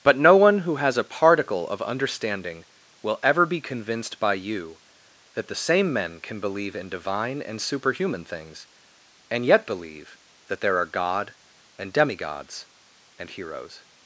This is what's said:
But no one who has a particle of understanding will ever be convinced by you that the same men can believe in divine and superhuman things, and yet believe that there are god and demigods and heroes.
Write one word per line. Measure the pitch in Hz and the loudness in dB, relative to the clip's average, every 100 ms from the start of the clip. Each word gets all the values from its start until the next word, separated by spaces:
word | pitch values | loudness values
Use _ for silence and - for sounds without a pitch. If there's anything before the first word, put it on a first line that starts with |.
But | 143 131 | 6 6
no | 156 | 8
one | 190 208 202 | 10 8 6
who | 175 143 | 0 0
has | 143 120 | 2 2
a | |
particle | 107 - 160 160 - 95 85 | -2 4 6 6 4 -2 -2
of | 101 | -4
understanding | - 127 135 - 113 101 90 82 - _ _ _ | -4 -2 -4 -4 -4 -4 -8 -12 -18 _ _ _
will | 107 110 | -6 0
ever | 131 151 | 2 4
be | 170 170 | 2 0
convinced | - 123 107 113 113 - | -6 -8 -4 -6 -6 -2
by | 104 | 0
you | 98 95 107 82 80 _ _ _ _ _ | 0 -4 -6 -8 -16 _ _ _ _ _
that | - 107 | -10 -8
the | |
same | - - 175 190 | -6 0 2 2
men | 120 87 82 | 0 -4 -8
can | - 110 | -12 -6
believe | 101 98 101 | -6 -4 -8
in | 90 92 | -8 -10
divine | 90 98 98 117 139 | -8 -4 -4 -4 -6
and | - 110 | -8 -8
superhuman | - 139 135 - 185 95 | -6 -2 -2 -2 -4 -4
things, | 82 85 80 78 - _ _ _ _ _ _ | -8 -12 -12 -20 -20 _ _ _ _ _ _
and | 120 | -2
yet | 123 214 - | 4 4 4
believe | 98 82 76 76 - _ _ - | -8 -8 -16 -18 -20 _ _ -10
that | 98 | -4
there | 104 92 | 0 0
are | |
god | 82 92 90 95 101 - _ _ _ - | 0 -2 -2 -4 -6 -14 _ _ _ -14
and | 98 | -4
demigods | 143 147 90 80 73 - - - _ _ _ _ - | 0 0 0 -8 -8 -12 -16 -18 _ _ _ _ -18
and | 87 | -14
heroes. | - 85 71 67 - - _ | -12 -10 -10 -12 -18 -20 _